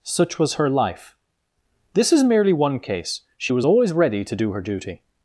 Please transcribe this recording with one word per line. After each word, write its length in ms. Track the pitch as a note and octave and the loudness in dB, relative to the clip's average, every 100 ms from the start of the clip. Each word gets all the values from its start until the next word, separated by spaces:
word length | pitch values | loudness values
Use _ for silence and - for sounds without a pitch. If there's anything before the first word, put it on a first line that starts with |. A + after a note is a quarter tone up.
Such 360 | - - F3 - | -6 -2 -2 0
was 140 | D3+ | -2
her 160 | - D3 | 0 -2
life. 460 | C3+ G#2+ - - _ _ _ _ _ _ _ _ | 0 -2 -6 -20 _ _ _ _ _ _ _ _
This 200 | F#3 A#3+ | -2 2
is 100 | D#4+ | 4
merely 300 | B3+ A3+ G3 | 4 4 2
one 260 | D#3 C#3+ C3 | 2 0 -2
case. 420 | - F#2 E2 - _ _ | -4 -6 -6 -12 _ _
She 160 | - | -2
was 160 | B2 | 0
always 280 | C3 A3 A3+ | 4 4 2
ready 320 | D#3+ D#3+ G#2 | 2 0 0
to 120 | G2+ G#2 | -4 -4
do 160 | A2 | -4
her 80 | G2 | -4
duty. 420 | G2 G2 G2 E2+ _ _ | -6 -6 -8 -14 _ _